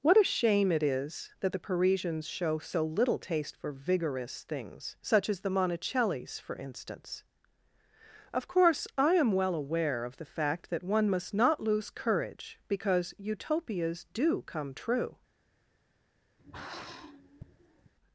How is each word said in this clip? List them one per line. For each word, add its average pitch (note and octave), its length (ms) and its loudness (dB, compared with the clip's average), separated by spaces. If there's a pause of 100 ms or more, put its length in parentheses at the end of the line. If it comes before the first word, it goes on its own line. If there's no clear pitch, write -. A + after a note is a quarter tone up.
What F#4 180 8
a G4+ 40 6
shame G3+ 480 2
it D#3+ 100 2
is C#3+ 500 -2 (100)
that F#3+ 100 0
the - 80 -4
Parisians F3+ 680 0
show D#3 300 -2
so D#3+ 260 -2
little E3 360 2
taste D#3 360 -4
for D3+ 160 -6
vigorous C3+ 720 -2
things, C3 580 -8
such - 280 2
as G3 120 -2
the G3 80 -4
Monticelli's, F#3 880 -2
for - 160 -8
instance. - 720 -10 (1080)
Of - 140 -4
course F4 400 4 (100)
I D4+ 180 4
am C4+ 180 4
well F#3+ 220 2
aware D3 500 0
of B2 100 -8
the D#3 100 -10
fact D3+ 460 -4
that E3+ 140 -4
one G#3 240 2
must F#3 240 -2
not A#3+ 260 2
lose G#3+ 320 -2
courage - 680 -4 (100)
because F#3 480 0
Utopias G3+ 960 -4
do B3 300 0
come C#3+ 300 -6
true. A3+ 440 -4 (3000)